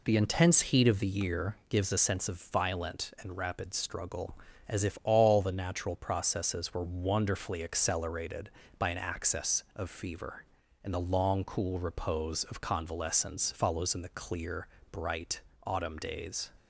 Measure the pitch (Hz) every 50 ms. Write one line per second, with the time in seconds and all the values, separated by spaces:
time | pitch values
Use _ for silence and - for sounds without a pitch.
0 | _ - 110 107 107 101 - - 165 175 170 - - - - 131 123 120 107 98
1 | 101 98 98 101 98 90 85 82 85 98 107 - _ _ - 107 98 - 101 92
2 | - - 98 92 - - 90 87 - - - 98 90 92 95 87 80 85 - -
3 | - - - - - 95 90 95 92 90 90 - 92 90 - - - - - 87
4 | 87 95 - 90 90 - - - - - - - - - 113 101 101 98 - -
5 | _ 113 110 113 113 107 107 104 92 95 92 92 92 90 90 - - 95 87 -
6 | - - 92 87 - - - 85 85 - - 87 85 - - 90 87 87 87 90
7 | 90 95 101 107 107 98 98 - - - 95 85 82 85 - - - - 92 82
8 | 82 82 82 82 82 82 78 80 - - - - - - - _ 101 87 87 90
9 | 92 90 87 - - - - 78 - - - - - _ _ - 95 87 - -
10 | - 92 82 - - - - - - _ _ _ _ _ _ _ - 101 90 90
11 | 90 90 92 92 92 98 98 98 95 - - - 98 90 92 90 90 85 - -
12 | - 98 82 80 78 80 80 - - - - - - - 98 82 82 82 82 85
13 | 82 80 - - - 82 80 - - - - - 120 92 82 82 90 92 - 92
14 | 85 87 _ - - - 90 87 82 87 80 85 - - - - - _ - -
15 | 82 82 82 82 82 - - - - - _ _ - - 95 92 87 80 80 -
16 | - 85 80 - 82 92 - - - - - - _